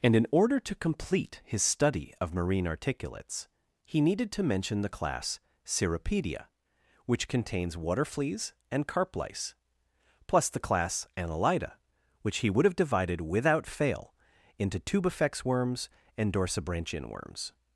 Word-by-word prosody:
And 120 -2 +8
in 115 +1 +7
order 220 - +6
to 205 -4 -6
complete 175 +3 -1
his 110 - -2
study 145 +8 +4
of 90 -2 -3
marine 90 0 +1
articulates, 80 -2 -5 0.4
he 155 - +2
needed 205 +8 +3
to 200 - 0
mention 100 - +1
the 100 - -4
class - - -3 0.3
Cirripedia, 190 - -1 0.6
which 120 -1 +1
contains 90 - -2
water 85 - 0
fleas 145 +8 -3 0.2
and 140 +3 0
carp 185 +1 0
lice, - - -4 0.7
plus - - +5
the - - -4
class - - 0
Annelida, 85 -3 +1 0.5
which - - 0
he 110 - +2
would 110 - +5
have 200 -3 +6
divided 95 - +2
without 110 - +3
fail 145 -4 -1 0.4
into 100 -2 -1
tubifex 180 -9 +1
worms 125 -1 0 0.3
and 105 -3 +1
dorsibranchian 90 -3 -2
worms. - - -8
120 Hz, 140 wpm, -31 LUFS, -, 0.7 s, And